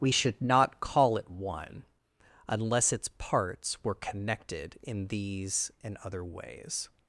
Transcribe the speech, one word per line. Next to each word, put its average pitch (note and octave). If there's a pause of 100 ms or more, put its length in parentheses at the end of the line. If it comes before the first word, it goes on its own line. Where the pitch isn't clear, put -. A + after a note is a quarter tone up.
We C3+
should B2
not B2+
call B2+
it -
one F2+ (640)
unless A2+
its -
parts -
were G#2
connected G2+
in G2+
these G2 (140)
and G#2+
other F#2+
ways. - (200)